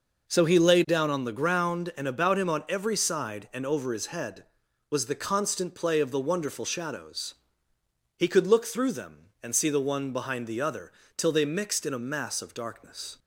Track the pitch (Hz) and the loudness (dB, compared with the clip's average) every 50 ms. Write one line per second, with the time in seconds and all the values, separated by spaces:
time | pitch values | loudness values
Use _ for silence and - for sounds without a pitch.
0 | _ _ _ _ _ _ - 175 170 156 185 175 170 175 175 175 - - 170 160 | _ _ _ _ _ _ 4 4 6 6 6 8 8 8 8 6 6 4 2 2
1 | 156 151 143 139 127 120 107 120 147 170 180 175 175 175 175 175 175 170 - - | 2 2 0 0 -2 -4 -2 -2 0 2 2 2 0 0 -2 -4 -6 -8 -8 -4
2 | 139 139 127 120 170 185 196 196 190 175 156 151 - - 175 196 190 226 214 - | -4 -4 -2 2 2 2 4 2 2 0 0 -2 -2 -4 -4 -2 0 -2 0 0
3 | - - 175 151 127 110 107 104 104 - - 127 135 135 156 147 127 131 117 104 | 0 0 0 -2 -4 -4 -6 -8 -10 -10 -8 -6 -2 -2 -2 0 0 -2 -4 -4
4 | - - 170 170 143 110 92 - - _ _ _ _ _ _ _ _ _ 147 143 | -4 -6 -6 -6 -6 -6 -8 -12 -20 _ _ _ _ _ _ _ _ _ -2 -2
5 | 127 123 139 - - - 196 202 208 196 - - 180 170 175 - - 165 160 156 | 0 -2 -4 -6 -2 0 0 0 0 0 -2 -2 -4 -6 -4 -4 -2 2 2 2
6 | 147 127 139 139 131 147 180 180 156 135 - - 113 - - 170 170 156 127 92 | 2 2 0 -2 0 0 0 0 -2 -4 -6 -6 -6 -4 -4 -4 -4 -6 -8 -8
7 | 82 78 73 - - - - _ _ _ _ _ _ _ _ _ _ _ _ _ | -12 -12 -10 -10 -10 -10 -12 _ _ _ _ _ _ _ _ _ _ _ _ _
8 | _ _ _ _ 175 175 - 190 175 185 220 226 226 - - 220 262 269 190 123 | _ _ _ _ -2 4 4 4 6 6 4 4 4 -2 -2 -2 -2 0 -2 -4
9 | 98 80 78 73 80 95 _ _ - 120 117 - 160 156 143 143 131 139 139 139 | -10 -12 -16 -20 -20 -20 _ _ -10 -2 -2 0 0 2 2 2 0 0 -2 -2
10 | 139 135 123 127 120 135 131 123 120 113 113 113 143 156 123 101 87 - _ - | -4 -4 -4 -4 -4 -4 -6 -6 -4 -6 -4 -2 -2 -4 -4 -6 -14 -14 _ -20
11 | - _ _ - - 165 147 156 147 143 156 196 208 202 - - - 151 139 120 | -20 _ _ 0 0 2 4 4 2 2 0 -4 -4 -2 -4 -4 -4 -4 -6 -4
12 | 117 131 151 147 127 101 - - - - - - 117 113 - - - - - - | -6 -4 -4 -4 -4 -4 -6 -8 -8 -8 -10 -8 -8 -8 -10 -12 -20 -18 -16 -14
13 | - - - _ _ | -14 -14 -14 _ _